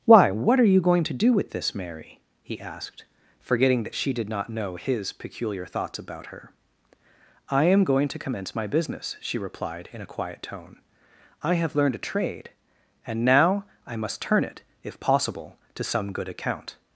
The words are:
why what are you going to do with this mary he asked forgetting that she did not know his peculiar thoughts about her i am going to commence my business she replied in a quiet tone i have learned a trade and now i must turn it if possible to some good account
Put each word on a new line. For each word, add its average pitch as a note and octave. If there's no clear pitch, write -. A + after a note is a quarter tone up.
why F#3
what D3
are B3
you F#3+
going F3
to D3
do G3+
with A3
this -
mary E2+
he A2+
asked F2
forgetting B2+
that G2+
she -
did A2+
not G#2
know G#2+
his A2
peculiar G2
thoughts F#2+
about F2
her -
i C#3
am G3
going C#3
to D#3
commence G#2
my A2
business B2
she -
replied F2+
in A2
a G2
quiet F2+
tone -
i D#3+
have E3
learned C#3+
a G#2
trade B2
and A2+
now D#3+
i B2
must A2
turn G#3
it -
if -
possible F#2
to A#2+
some G2+
good F#2
account -